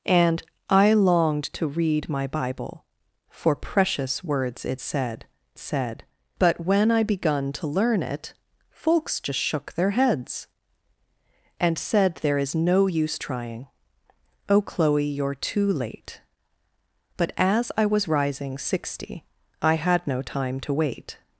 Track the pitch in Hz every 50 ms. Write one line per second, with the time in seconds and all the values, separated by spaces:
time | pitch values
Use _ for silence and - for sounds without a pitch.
0 | _ - 185 175 175 170 165 170 - _ _ _ _ - 196 190 202 214 220 214
1 | 196 185 175 170 165 156 151 147 139 - - - 170 147 143 170 165 160 151 151
2 | - - 147 139 135 131 - 156 131 127 131 - 127 - - 160 _ _ _ _
3 | _ _ _ _ _ _ - - - 165 147 - - - - 202 190 - - -
4 | 135 131 - - - 160 143 135 131 127 123 - - - 135 131 - - - 143
5 | 131 120 113 127 - _ _ _ _ _ _ - - - - 139 127 117 113 -
6 | - _ _ _ _ _ _ _ 190 175 - - 165 175 196 202 214 226 233 226
7 | 220 208 208 185 - 160 147 139 139 139 139 - - 147 143 185 220 240 233 196
8 | 127 101 127 156 - - - _ _ _ _ _ _ _ _ - - 320 339 330
9 | 311 - - - - - 135 - - - - 143 _ - - - 180 202 190 233
10 | 269 262 180 127 123 - - - - _ _ _ _ _ _ _ _ _ _ _
11 | _ _ _ _ _ _ _ _ _ _ _ _ 180 170 165 - - - - 208
12 | 196 185 165 - - 147 143 143 139 139 - 160 165 175 180 196 196 196 170 160
13 | 156 156 - - - - 135 123 120 117 117 117 135 _ _ _ _ _ _ _
14 | _ _ _ _ _ _ _ _ _ - 202 208 202 - - - 165 151 147 147
15 | 147 147 143 139 139 139 139 _ - - - 202 202 202 185 139 123 110 - -
16 | _ - - - _ _ _ _ _ _ _ _ _ _ _ _ _ _ _ _
17 | _ _ _ - 175 - - - 185 185 202 226 240 - - - 214 208 208 208
18 | 208 175 160 147 143 143 139 - 143 135 131 135 - - - 175 - - - -
19 | - - - - _ _ _ _ _ _ _ _ - 156 160 156 151 180 180 175
20 | - 151 131 127 131 - - 143 135 127 131 131 - - 139 147 160 139 127 -
21 | - - - - _ _ _